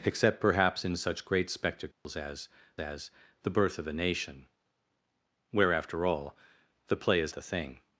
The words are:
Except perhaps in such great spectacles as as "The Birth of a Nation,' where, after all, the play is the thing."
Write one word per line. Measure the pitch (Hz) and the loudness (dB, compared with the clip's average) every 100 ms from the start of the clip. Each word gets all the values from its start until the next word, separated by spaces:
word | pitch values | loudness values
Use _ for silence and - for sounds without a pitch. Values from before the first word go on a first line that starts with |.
Except | - - 117 - | 0 4 2 4
perhaps | 107 92 92 - | 2 4 4 2
in | 92 | -4
such | 87 92 82 | -2 -4 -6
great | - 92 90 | 0 0 0
spectacles | - 92 - 78 _ 73 | -2 -4 -4 -12 _ -12
as | 82 73 71 - - - - | -8 -8 -10 -14 -20 -20 -10
as | 76 73 - _ - _ | -8 -8 -12 _ -20 _
"The | 104 | -2
Birth | 98 95 - | 2 2 0
of | 78 | -6
a | |
Nation,' | 76 90 85 - 67 67 _ _ _ _ _ _ _ _ _ _ | -2 -2 -2 -6 -12 -20 _ _ _ _ _ _ _ _ _ _
where, | 104 92 | 4 4
after | 82 - 82 90 | 4 -2 -2 0
all, | 76 71 - - _ _ _ - | 0 -4 -14 -20 _ _ _ -4
the | - | -2
play | - 90 | 2 2
is | 78 | 2
the | - | -6
thing." | - 90 71 64 _ | -6 -6 -6 -12 _